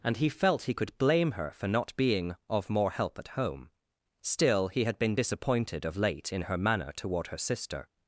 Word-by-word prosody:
And 115 -1 +1
he 155 0 +3
felt 185 0 +3
he 125 - -1
could - - -4
blame 155 +3 +4
her 75 -6 -5
for 100 - -6
not 115 +4 0
being 95 -10 +2
of 105 -3 -1
more 105 -2 +2
help - - -3
at - - -12
home. 65 -2 -4 0.5
Still, 95 -1 +3
he 95 +7 0
had 115 0 -2
been 110 -2 +2
disappointed 115 - 0
of 80 +3 -4
late 105 0 0
in 95 -2 -2
her 95 +1 -2
manner 110 +5 +1
toward 90 -3 -3
her - - -8
sister. - - -4
105 Hz, 210 wpm, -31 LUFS, 95-125 Hz, 0.5 s, blame